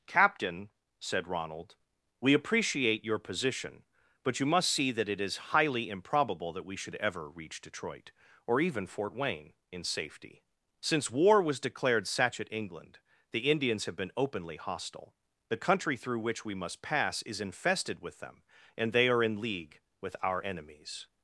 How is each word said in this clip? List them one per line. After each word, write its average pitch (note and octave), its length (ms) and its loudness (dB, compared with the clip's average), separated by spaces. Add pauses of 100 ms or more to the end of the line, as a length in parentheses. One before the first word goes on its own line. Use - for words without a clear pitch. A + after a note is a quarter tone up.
"Captain," G#2 640 4 (280)
said F#2 280 -2
Ronald, E2 480 -6 (440)
"we C3+ 140 6
appreciate C#3+ 720 2
your A2 140 0
position, G2 680 -4 (380)
but B2+ 160 -2
you C3+ 80 2
must F3 240 4
see C3+ 200 0
that A2 160 0
it G2+ 140 -2
is - 320 -4
highly B2+ 380 2
improbable F#2+ 640 0
that E2+ 120 -6
we F#2+ 100 -8
should F2 200 -10
ever F2 340 -2
reach D#2+ 320 -12
Detroit, - 500 -10 (360)
or A#2+ 120 4
even C3+ 280 0
Fort G#2 260 -4
Wayne, G2 400 -4 (180)
in F2+ 120 -10
safety. - 580 -6 (380)
Since D3 320 0
war F#3 280 8
was D3+ 200 2
declared A#2 480 0
satchet A#2+ 420 0
England, F#2 480 -10 (320)
the A#2+ 220 0
Indians C3 340 2
have F#2 100 -4
been F#2 220 -4
openly F#2 380 -2
hostile. - 580 -8 (360)
The A2+ 140 -4
country F3+ 320 2
through A#2+ 260 -4
which A2+ 240 -2
we G#2 100 -6
must F2+ 260 -6
pass A#2+ 400 0
is G2+ 180 -8
infested G#2+ 600 -2
with E2 200 -10
them, - 220 -14 (340)
and A2+ 180 0
they B2 140 6
are A#2+ 140 6
in A2 180 2
league F#2 420 -6 (200)
with F#2+ 220 -6
our F#2 200 0
enemies. D#2 680 -10 (160)